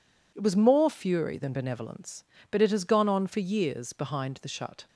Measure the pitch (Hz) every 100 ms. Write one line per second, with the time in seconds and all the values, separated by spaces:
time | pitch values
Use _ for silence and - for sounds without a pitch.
0 | _ _ _ - 208 185 226 277 311 -
1 | 185 175 156 147 139 131 127 123 113 -
2 | - - _ - _ 208 214 214 175 214
3 | 208 196 190 220 185 214 160 - 120 -
4 | 143 143 131 131 143 - 120 - -